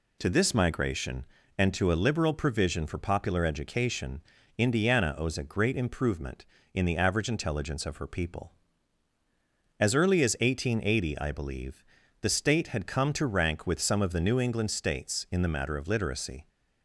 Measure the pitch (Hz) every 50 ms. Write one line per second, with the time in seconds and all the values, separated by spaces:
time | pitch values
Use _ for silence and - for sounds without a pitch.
0 | _ _ _ _ - 95 87 156 196 - - 113 90 85 78 - 71 67 65 -
1 | - - 64 65 - - _ _ _ _ _ - 98 95 92 - 135 123 85 82
2 | 95 131 151 170 165 156 147 - - 147 110 110 95 87 - 85 78 76 - -
3 | - - 98 101 - 107 87 87 85 80 76 76 71 - - 120 123 123 - -
4 | - 65 65 71 - _ _ _ _ _ _ - 117 127 117 113 104 117 127 123
5 | 92 76 69 67 80 82 80 90 71 76 - 98 107 127 135 - 123 117 - -
6 | 131 120 98 82 69 64 - - - _ _ _ _ _ _ 95 90 87 82 80
7 | 90 95 95 110 98 - 113 - - 80 73 76 71 82 73 69 - 80 - -
8 | - - - - 87 85 - - - - _ _ _ _ _ _ _ _ _ _
9 | _ _ _ _ _ _ _ _ _ _ _ _ _ _ _ _ 104 104 107 143
10 | 175 196 196 175 139 113 - - 117 127 131 - - 127 117 110 - 104 107 113
11 | 87 78 71 - 71 73 71 76 71 69 65 64 64 67 - - _ _ _ _
12 | _ _ _ _ - 104 - - _ 147 147 165 - - - 113 95 - - 131
13 | 135 147 143 - 156 127 98 95 85 80 78 - - 92 85 - - - 110 104
14 | 101 90 87 85 82 101 120 131 123 123 113 113 110 101 - - - 95 73 65
15 | - - - - - _ - 90 90 87 78 67 69 71 76 71 67 76 107 113
16 | 98 71 65 - - - 64 65 - _ _ _ _ _ _ _